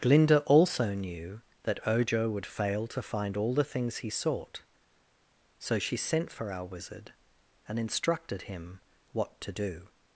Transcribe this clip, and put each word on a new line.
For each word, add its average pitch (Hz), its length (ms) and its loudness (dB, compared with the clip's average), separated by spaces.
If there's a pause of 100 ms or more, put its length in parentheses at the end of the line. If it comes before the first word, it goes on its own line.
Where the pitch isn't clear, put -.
Glinda 151 460 8
also 143 480 6
knew 92 460 -8 (200)
that - 260 -2
Ojo 113 440 2
would 101 160 -4
fail 104 400 -2
to 117 160 -6
find 104 340 -2
all 110 160 0
the 135 160 2
things 123 280 -4
he 113 120 -6
sought, - 540 -4 (960)
so - 180 -2
she - 180 -2
sent 160 360 -2
for 110 200 -6
our 92 140 -6
Wizard 95 480 -12 (540)
and 113 100 -4
instructed 117 680 -2
him 90 380 -12 (320)
what - 280 -4
to - 100 -10
do. 92 380 -6 (260)